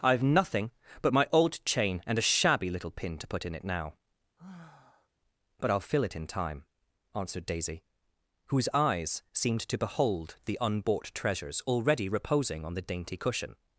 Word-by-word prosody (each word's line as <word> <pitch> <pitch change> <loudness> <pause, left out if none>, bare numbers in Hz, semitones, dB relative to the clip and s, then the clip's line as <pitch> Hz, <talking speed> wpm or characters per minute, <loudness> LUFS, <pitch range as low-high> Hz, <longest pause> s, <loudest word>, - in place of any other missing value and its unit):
I've 130 0 +5
nothing 135 - +3 0.3
but - - +4
my 140 +1 +6
old 160 0 +5
chain 95 -4 +1
and 115 0 0
a 115 - +4
shabby 90 - +5
little 90 -2 -6
pin 80 -4 -7
to - - -9
put - - -5
in 85 - -5
it 80 - -10
now, 90 -5 -4 1.7
but - - -1
I'll 100 0 +3
fill 140 +6 +1
it 95 - -7
in 80 -1 -7
time," 80 -4 -6 0.5
answered 95 -4 -6
Daisy, 85 -1 -4 0.6
whose 135 -3 +2
eyes 90 - +2
seemed 115 -2 +1
to - - -3
behold 80 -1 -1
the - - -3
unbought 105 -4 0
treasures 70 0 -2
already 120 -3 +2
reposing 110 - 0
on 85 +2 -7
the 95 - -3
dainty 90 -1 -7
cushion. - - -3
100 Hz, 165 wpm, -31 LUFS, 85-125 Hz, 1.7 s, my